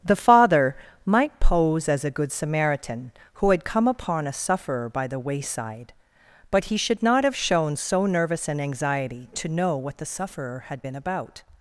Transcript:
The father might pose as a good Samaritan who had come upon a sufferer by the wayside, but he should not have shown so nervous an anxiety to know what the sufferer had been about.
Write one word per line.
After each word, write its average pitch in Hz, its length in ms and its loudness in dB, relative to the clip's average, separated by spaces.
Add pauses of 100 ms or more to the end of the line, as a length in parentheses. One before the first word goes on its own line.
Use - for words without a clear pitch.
The 196 120 4
father 180 600 6 (300)
might 240 340 2
pose 160 480 4
as 143 160 0
a 147 60 -2
good 143 240 -4
Samaritan 147 800 -4 (220)
who 202 160 2
had 185 160 2
come 226 200 0
upon 175 400 -2
a 139 60 -4
sufferer 131 560 -4
by 131 200 -4
the 131 120 -6
wayside, 123 720 -8 (580)
but 196 160 2
he 214 120 -2
should - 240 -2
not 247 240 4
have 262 100 0
shown 156 400 0
so 190 300 0
nervous 170 420 -2
an 147 140 -4
anxiety 135 720 -4
to - 160 -6
know 170 260 0
what 135 220 -8
the 156 80 -10
sufferer 131 640 -10
had 139 160 -10
been 135 140 -10
about. 160 460 -8 (180)